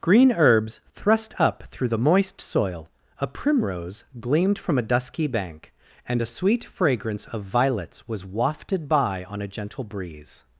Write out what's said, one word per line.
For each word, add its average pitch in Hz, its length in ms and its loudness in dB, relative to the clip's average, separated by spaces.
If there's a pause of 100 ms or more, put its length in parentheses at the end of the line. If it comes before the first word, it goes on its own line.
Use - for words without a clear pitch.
Green 240 300 6
herbs 120 480 4 (140)
thrust 214 440 0
up 127 300 2
through 123 220 -4
the 110 100 0
moist 151 420 2
soil, 92 460 -2 (320)
a 139 80 -2
primrose 101 800 -2 (160)
gleamed 170 360 2
from 143 220 0
a 120 40 0
dusky 123 440 -2
bank, 95 460 -6 (340)
and 120 160 0
a 117 60 0
sweet 226 400 0
fragrance 113 600 -2
of 107 160 -6
violets 110 640 -2
was 104 200 -8
wafted 139 640 -4
by 107 340 0
on 101 160 -8
a 101 80 -4
gentle 104 360 -8
breeze. 90 600 -10 (160)